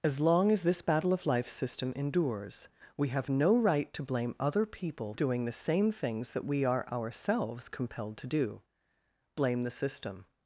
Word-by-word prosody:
As 145 -3 +1
long 170 +6 +6
as 210 -4 +3
this 175 0 +2
'Battle 165 +3 +3
of 185 - -2
Life' 120 0 +2
System 130 0 -4
endures, 140 - -2 0.3
we 145 -1 +1
have 135 +1 -2
no 150 - +5
right 180 -11 +3
to - - -4
blame 120 -3 -2
other 145 +10 +2
people 155 - -7
doing 125 +1 0
the 120 - -2
same 180 - +2
things 120 - -4
that - - -4
we 140 -1 +1
are 125 0 +1
ourselves 120 - -2
compelled 115 -4 -6
to - - -9
do. 130 -6 -1 0.7
Blame 125 -3 +1
the 120 0 -2
system. 105 -7 -6
135 Hz, 180 wpm, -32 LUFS, 120-165 Hz, 0.7 s, long